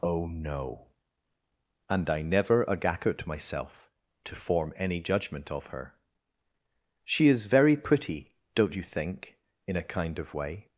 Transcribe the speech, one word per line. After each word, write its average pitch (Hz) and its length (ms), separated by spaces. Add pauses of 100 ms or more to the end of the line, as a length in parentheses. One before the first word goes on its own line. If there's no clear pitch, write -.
"Oh 87 220
no. 73 600 (1000)
And 92 200
I 78 120
never 98 440
agakut 90 640
myself 76 640 (340)
to - 120
form 80 400
any 92 240
judgment 82 520
of 71 160
her. 65 260 (1080)
She - 240
is 123 180
very 139 300
pretty, 131 540 (260)
don't 98 200
you 92 80
think, - 540 (300)
in 95 80
a 85 80
kind 82 340
of 78 180
way?" 76 340 (100)